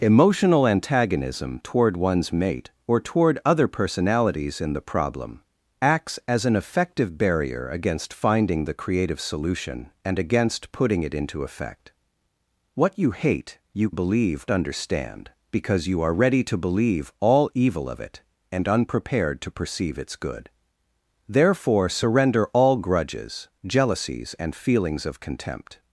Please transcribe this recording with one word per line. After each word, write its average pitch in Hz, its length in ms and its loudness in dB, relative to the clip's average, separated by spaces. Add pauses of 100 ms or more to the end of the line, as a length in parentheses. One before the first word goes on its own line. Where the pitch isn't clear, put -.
Emotional 151 640 6
antagonism 87 920 0
toward 117 360 0
one's 90 380 0
mate, 85 380 -2 (160)
or 117 120 2
toward 165 460 2
other 151 220 4
personalities 92 920 -2
in 78 140 -4
the - 80 -4
problem, 64 640 -6 (360)
acts 151 380 0 (100)
as 120 160 0
an 120 120 2
effective 104 640 -2
barrier 69 500 0
against 85 420 -4
finding 98 540 0
the 76 80 -6
creative 90 480 -4
solution 73 680 -6 (120)
and 95 140 -2
against 113 540 -2
putting 107 320 0
it 71 100 -6
into 73 300 -6
effect. - 480 -12 (840)
What 170 240 -2
you 156 140 0
hate 98 480 -4 (140)
you 104 180 0
believe 92 600 -2
understand, 69 840 -4 (200)
because 98 340 -2
you 90 140 0
are 80 140 0
ready 127 300 2
to - 120 -4
believe 90 640 0
all 127 360 4
evil 82 340 0
of 60 100 -10
it, - 220 -14 (300)
and 92 160 -2
unprepared 107 760 0
to 87 100 -10
perceive 80 460 -4
its - 180 -10
good. 64 320 -10 (800)
Therefore 113 600 4
surrender 120 640 2
all 131 220 4
grudges, 82 720 -4 (180)
jealousies, 90 720 -2
and 80 160 -4
feelings 87 540 0
of 69 120 -8
contempt. - 600 -10 (120)